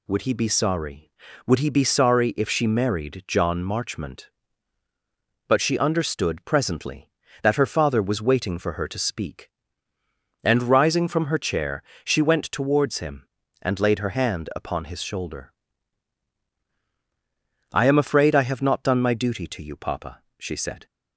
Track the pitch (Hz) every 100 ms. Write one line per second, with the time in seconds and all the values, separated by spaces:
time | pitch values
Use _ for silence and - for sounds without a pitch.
0 | - 98 131 117 113 - 104 90 76 71
1 | _ _ - - - 127 147 139 131 -
2 | 127 123 120 104 107 - 113 110 127 87
3 | 73 92 - 101 87 87 92 107 120 -
4 | 71 65 - _ _ _ _ _ _ _
5 | _ _ _ _ _ 110 - 139 151 160
6 | 160 - 87 80 - 147 123 80 67 67
7 | _ _ _ - - 107 135 160 151 123
8 | 98 104 110 131 - 85 92 80 78 90
9 | - - 90 - - _ _ _ _ _
10 | _ _ _ _ - 120 120 131 151 170
11 | 170 165 147 156 - 85 73 71 _ -
12 | - - 151 160 - - 139 143 143 -
13 | 76 71 _ _ _ _ - 95 104 101
14 | 101 127 127 87 80 - - 87 82 90
15 | - 98 87 73 64 _ _ _ _ _
16 | _ _ _ _ _ _ _ _ _ _
17 | _ _ _ _ _ _ _ - 127 147
18 | 139 147 151 147 127 131 135 123 - 127
19 | 123 117 123 113 82 - 76 71 - 69
20 | 69 69 _ _ - 76 - 69 - _
21 | _